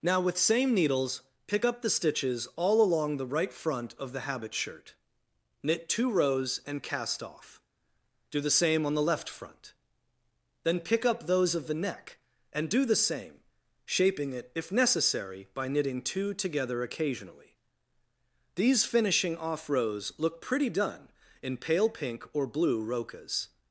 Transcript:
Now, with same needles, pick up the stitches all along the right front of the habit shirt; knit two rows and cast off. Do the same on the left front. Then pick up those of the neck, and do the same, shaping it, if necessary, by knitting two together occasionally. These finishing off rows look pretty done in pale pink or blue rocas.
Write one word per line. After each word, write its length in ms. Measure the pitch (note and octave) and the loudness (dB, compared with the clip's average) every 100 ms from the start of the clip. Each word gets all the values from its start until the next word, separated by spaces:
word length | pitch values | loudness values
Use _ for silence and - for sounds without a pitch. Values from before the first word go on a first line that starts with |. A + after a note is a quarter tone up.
Now, 160 | E3+ F#3 | 2 2
with 180 | F3+ F3 | 2 2
same 360 | - A3+ C4+ | 2 4 4
needles, 480 | G#3+ D3+ C3 C3 - _ _ - | 4 4 2 0 -6 _ _ -4
pick 180 | G#3 | 0
up 180 | A#3+ A#3+ | 0 0
the 80 | G#3+ | -2
stitches 580 | - E3 D3 C3 A#2+ - - | 2 0 0 -2 -2 -6 0
all 260 | F3+ A3 | 4 6
along 360 | G#3 D#3+ D3+ C#3+ | 6 4 0 -2
the 100 | B2+ | -2
right 240 | D3 G3 | -2 -2
front 420 | - E3 B2+ A#2 - | -2 -2 -2 -4 -8
of 160 | C3+ | -6
the 80 | B2+ | -6
habit 320 | C3 C3 A2 | -4 -6 -4
shirt; 420 | - G#2 D#2+ - _ _ _ _ _ _ _ | -6 -6 -8 -20 _ _ _ _ _ _ _
knit 280 | C#3+ E3 - | -2 -2 -2
two 200 | - B3+ | 0 2
rows 520 | G3 C#3+ C3+ B2+ - - | 4 4 2 -2 -6 -6
and 160 | C#3+ | -8
cast 400 | - C#3 A#2 - | -4 -6 -4 -6
off. 380 | G2+ D2 - - _ _ _ _ _ _ _ | -8 -14 -20 -20 _ _ _ _ _ _ _
Do 80 | D3 | -4
the 160 | C#3+ - | 0 2
same 300 | E3 D#3 D3 | 4 2 2
on 80 | |
the 80 | D3+ | 2
left 260 | D3+ D3+ - | 2 0 -4
front. 460 | - - - - _ _ _ _ _ _ _ _ _ | -14 -16 -18 -20 _ _ _ _ _ _ _ _ _
Then 160 | E3 F3 | 0 0
pick 240 | E3+ A3 | 2 2
up 220 | A#3+ A#3 D#3 | 2 0 0
those 280 | F#3 F#3 | 2 4
of 140 | D#3+ C3+ | 0 -2
the 60 | |
neck, 440 | D#3 F#3+ B2 - - _ _ _ | -2 -2 -6 -14 -20 _ _ _
and 160 | D3+ D#3 | -6 0
do 160 | A#3+ B3+ | 2 2
the 100 | A3 | 2
same, 460 | - C#3+ F2+ C#2+ _ _ _ _ | 2 -2 -8 -18 _ _ _ _
shaping 480 | - - F#3 F#3+ C#3+ | -4 2 2 2 -4
it, 220 | B2+ - | -6 -6
if 180 | E3 - | -8 -2
necessary, 760 | G#3 B3 E3 - A#2+ F#2+ F#2+ G2 | 2 2 2 0 -2 -6 -10 -10
by 120 | - C3 | -6 -2
knitting 360 | C#3+ C#3 B2+ | 0 0 -2
two 320 | - F#3+ G3+ | -4 -4 -4
together 480 | G3+ F#3 D3 B2+ A#2+ | -4 -4 -2 -2 -2
occasionally. 760 | B2 - D#3 A#2 F#2+ D#2+ - _ _ _ _ _ _ _ _ _ _ | -4 -2 -2 -2 -8 -18 -20 _ _ _ _ _ _ _ _ _ _
These 300 | - A#3 B3+ | 2 4 4
finishing 500 | - A#3 G#3+ - F3+ | 2 2 2 0 0
off 320 | E3 D#3+ D#3+ - | -2 -4 -4 0
rows 460 | C3+ A2+ G#2 G2 - | 0 0 -2 -8 -2
look 240 | D#3 E3 | -2 -2
pretty 260 | - C4+ C4 | -2 0 0
done 400 | E3+ F#3+ E2 - _ _ _ | 0 -2 -4 -18 _ _ _
in 160 | C3 B2+ | -8 -6
pale 320 | - E3 A3 | 0 2 2
pink 340 | A3 C3+ A#2 - | 0 -6 -6 -6
or 100 | D3 | -4
blue 380 | C3+ C#3+ E3 A2+ | -2 0 2 2
rocas. 680 | A2 A#2+ A2+ E2+ D#2 - - _ _ | 0 -4 -4 -12 -8 -8 -8 _ _